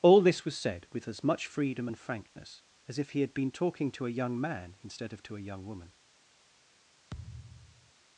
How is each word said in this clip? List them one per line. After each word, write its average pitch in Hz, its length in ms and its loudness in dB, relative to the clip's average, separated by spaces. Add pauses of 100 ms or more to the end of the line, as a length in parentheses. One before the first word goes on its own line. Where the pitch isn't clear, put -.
All 185 160 12
this 175 240 4
was 151 140 -4
said 90 340 -4
with - 160 -6
as 110 160 -8
much 160 220 0
freedom 131 420 -2
and 120 140 -6
frankness - 640 -12 (240)
as 123 140 -6
if 139 100 -4
he 147 100 -2
had 135 140 0
been 135 160 0
talking 165 400 0
to 127 160 -6
a 120 140 -4
young 123 200 -2
man 98 400 -6
instead 107 320 -10
of 110 120 -14
to 107 120 -10
a 104 40 -10
young 98 260 -10
woman. 90 260 -12 (2250)